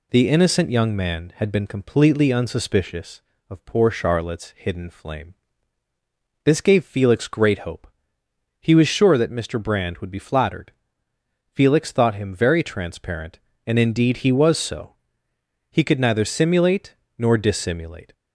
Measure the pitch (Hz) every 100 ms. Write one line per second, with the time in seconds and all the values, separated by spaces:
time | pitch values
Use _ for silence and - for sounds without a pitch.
0 | _ 123 117 156 180 - 170 117 113 104
1 | 90 82 87 - 107 104 101 104 - 143
2 | 151 147 143 123 123 120 - 104 - 85
3 | - - _ _ _ 95 - 117 113 -
4 | 90 85 85 85 - _ - 87 85 _
5 | 80 78 80 _ _ _ _ _ _ _
6 | _ _ _ _ - 156 - 196 - 135
7 | 127 110 - - 107 101 - - - _
8 | _ _ _ _ _ _ - 160 151 -
9 | 208 135 113 120 110 117 104 104 87 87
10 | 95 95 - 131 110 87 90 _ _ _
11 | _ _ _ _ _ - 135 156 - -
12 | 117 101 98 92 120 165 - - 87 -
13 | - 80 80 _ _ _ - 117 117 113
14 | 120 123 131 127 156 156 - 78 - _
15 | _ _ _ _ _ _ _ - 147 139
16 | 123 107 104 - 165 175 175 196 - _
17 | _ - 117 117 104 - - 82 82 80
18 | - _ _